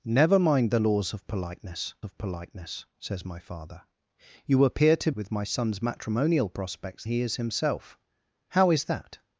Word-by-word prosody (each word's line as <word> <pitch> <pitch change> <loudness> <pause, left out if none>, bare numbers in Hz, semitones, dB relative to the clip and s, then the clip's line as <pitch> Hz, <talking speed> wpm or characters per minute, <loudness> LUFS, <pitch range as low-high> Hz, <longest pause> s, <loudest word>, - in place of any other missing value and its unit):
"Never 150 +11 +5
mind 140 - +4
the 115 - +4
laws 105 -3 +1
of 105 - -10
politeness 90 -2 -6
of 100 - -11
politeness," 85 -3 -8
says 95 -3 -7
my 90 -2 -9
father. 85 -2 -13 0.6
"You 135 0 +5
appear 150 +4 +5
to 160 - 0
with 105 -2 -8
my 105 -1 -2
son's 110 -1 -2
matrimonial 120 - +1
prospects 95 0 -8
he 120 +2 -1
is 120 -3 -1
himself. 115 -2 -2 0.5
How 185 0 +5
is 155 -4 +3
that?" - - -6
110 Hz, 160 wpm, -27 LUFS, 95-130 Hz, 0.6 s, Never